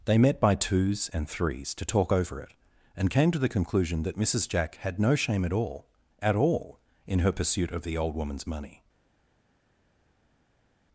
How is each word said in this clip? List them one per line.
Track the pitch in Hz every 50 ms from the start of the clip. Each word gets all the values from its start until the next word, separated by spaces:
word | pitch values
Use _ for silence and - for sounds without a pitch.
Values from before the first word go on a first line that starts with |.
| -
They | - 107
met | 113 123 135 - -
by | - 104 98
twos | 95 - - 101 92 95 98 101 104 -
and | - - 82 76 -
threes | - - 90 80 65 67 67 - -
to | - -
talk | - - 104 92 -
over | 98 92 87 - 67 67
it, | 71 - - _ _ _ _ _ _ _ _
and | - 95 90
came | 82 131 151 175
to | 170 147
the | 131 113
conclusion | - 101 85 - - 98 90 80 87 80 80
that | 90 -
Missus | 95 107 - - 113 -
Jack | - - 87 82 - -
had | - - 98 90 95
no | 107 117 147
shame | 143 - - 107 98 90
at | 85 90
all, | 107 120 78 69 71 _ _ _ _ _ _ _ _
at | 101 107 101
all, | 104 131 170 160 - - 87 - _ _ _ _ _ _
in | - 95 90
her | 85 98 92
pursuit | - 90 - - 101 87 82
of | 87 85 -
the | 85 80
old | 80 80 80 76
woman's | 78 76 73 71 67 -
money. | 78 78 76 71 - - _ _ _ _ _ _ _ _ _ _ _ _ _ _ _ _ _ _ _ _ _ _ _ _ _ _ _ _ _ _ _ _ _ _ _ _ _ _ _ _ _ _ _